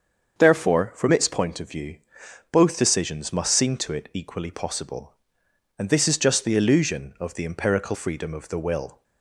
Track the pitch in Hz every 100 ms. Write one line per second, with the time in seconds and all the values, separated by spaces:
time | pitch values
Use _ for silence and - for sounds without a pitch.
0 | _ _ _ _ 160 160 - 85 101 -
1 | - 165 - - 87 - 82 80 73 76
2 | _ - - - _ 165 170 - 123 -
3 | 85 76 73 90 - - 131 131 - 76
4 | - 95 85 - 85 - 85 - 76 64
5 | 71 _ _ _ _ _ _ - 101 151
6 | 160 151 135 - 117 107 104 151 151 73
7 | 67 - 87 - 82 85 104 98 - 101
8 | 95 80 80 78 - 87 82 82 65 _
9 | _ _